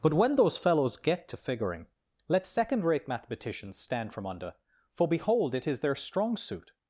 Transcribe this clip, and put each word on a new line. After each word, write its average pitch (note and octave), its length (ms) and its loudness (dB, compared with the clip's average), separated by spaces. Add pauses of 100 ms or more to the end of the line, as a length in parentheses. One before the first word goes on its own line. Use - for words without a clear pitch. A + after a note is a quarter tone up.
But D3+ 120 4
when A#3 220 4
those G#3 220 4
fellows D3+ 400 2
get F3 300 -2
to - 100 -10
figuring, G2 500 -4 (400)
let F#3 200 2
second A3+ 400 0
rate D#3+ 240 2
mathematicians A2+ 680 -6
stand A#2 380 -4
from G2+ 140 -8
under! F2+ 280 -8 (380)
For E3+ 160 2
behold, E3+ 460 0
it B2+ 120 -4
is C#3 140 -2
their C#3 160 0
strong A3 400 -2
suit. - 360 -8 (180)